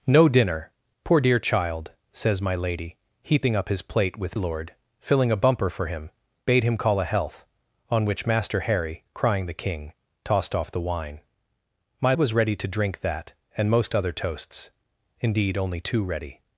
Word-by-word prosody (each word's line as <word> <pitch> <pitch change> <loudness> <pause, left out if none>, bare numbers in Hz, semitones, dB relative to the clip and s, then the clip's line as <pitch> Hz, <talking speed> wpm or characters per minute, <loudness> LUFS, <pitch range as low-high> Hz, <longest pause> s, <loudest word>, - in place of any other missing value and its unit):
"No 155 +5 +9
dinner! 95 - +3 0.3
poor 165 -3 +5
dear 125 -2 +5
child!" 85 -8 -1 0.2
says 105 -3 +1
my 95 -2 0
lady, 85 -1 -5 0.3
heaping 135 -6 +2
up 100 - -1
his 95 -3 +1
plate 95 +1 -1
with 95 +2 -5
lord, 85 -4 -4 0.3
filling 130 -3 +3
a 110 - +3
bumper 110 -3 +3
for 90 0 -4
him, 80 -2 -7 0.4
bade 125 -1 +5
him 115 -1 +1
call 105 -3 +2
a 95 - +1
health; - - -3 0.5
on 110 -2 +2
which 100 +3 -2
Master 115 -2 +1
Harry, 85 -8 -2
crying 100 -6 +1
"The 85 - -6
King," 80 -3 -6 0.3
tossed - - +2
off - - -2
the 90 - -4
wine. 80 -4 -5 0.8
My 130 +1 +4
was 140 -8 +2
ready 110 -2 +3
to 100 - -3
drink 100 -2 -2
that, - - -5 0.2
and 110 0 +1
most 115 -1 +3
other 95 -5 0
toasts: - - -4 0.5
indeed 105 -4 0
only 90 -3 -3
too 110 +4 0
ready. 90 - -7
100 Hz, 175 wpm, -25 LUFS, 90-115 Hz, 0.8 s, No